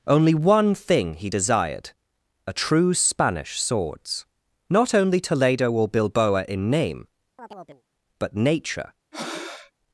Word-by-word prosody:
Only 155 +3 +5
one 205 +6 +4
thing 185 - 0
he 100 +6 -9
desired, 100 -1 -1 0.6
a - - -7
true 170 +3 +2
Spanish 175 - +1
swords, - - -4 0.4
not 235 +8 +3
only 190 -3 +3
Toledo 130 -7 +1
or 110 -1 +1
Bilboa 105 -3 0
in 100 +2 -4
name, 155 +5 -2 1.1
but 105 - -6
nature. 145 +8 -2
145 Hz, 110 wpm, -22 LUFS, 110-180 Hz, 1.1 s, Only